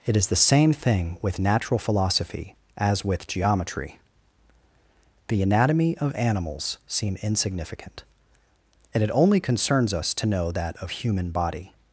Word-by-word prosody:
It 115 -3 +1
is 100 -3 +3
the - - -1
same 150 +3 +7
thing 95 - -1
with 95 -3 -3
Natural 105 +5 +1
Philosophy 95 -4 -1 0.2
as 100 -1 0
with 95 -3 -3
Geometry. 95 -1 -2 1.3
The 105 -4 0
Anatomy 155 - +3
of 145 -1 -2
Animals 85 -10 -3
seem 100 -3 -2
insignificant; 105 -5 -4 0.9
and 115 - +2
it 105 - 0
only 185 +9 +5
concerns 125 - +1
us - - -1
to - - -3
know 90 -6 -1
that 85 -1 -5
of 95 -2 -10
Human 95 -3 -3
Body. 90 +2 -5
100 Hz, 140 wpm, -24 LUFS, 90-120 Hz, 1.3 s, same